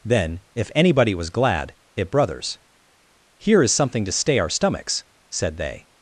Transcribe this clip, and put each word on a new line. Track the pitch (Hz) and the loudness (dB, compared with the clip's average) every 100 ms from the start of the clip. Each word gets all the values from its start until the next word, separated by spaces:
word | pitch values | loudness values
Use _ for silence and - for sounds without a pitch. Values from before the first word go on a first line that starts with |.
Then, | 104 117 80 85 _ | 0 0 0 -6 _
if | 120 107 | -8 -2
anybody | 151 180 139 113 | 2 4 4 2
was | 90 82 | 0 -4
glad, | 113 127 85 67 - _ | 0 0 0 -6 -14 _
it | - 92 | -6 -2
brothers." | 139 117 65 - - _ _ _ _ _ _ _ _ | 0 0 -4 -10 -12 _ _ _ _ _ _ _ _
Here | - 214 | 2 4
is | 120 | 4
something | - 139 120 | 2 0 -2
to | 95 | -4
stay | - - 131 | -2 0 2
our | 82 | 0
stomachs," | - 196 82 - - - _ _ | 0 0 -2 -6 -8 -10 _ _
said | - 90 78 | -6 -6 -4
they. | 73 57 _ _ | -8 -8 _ _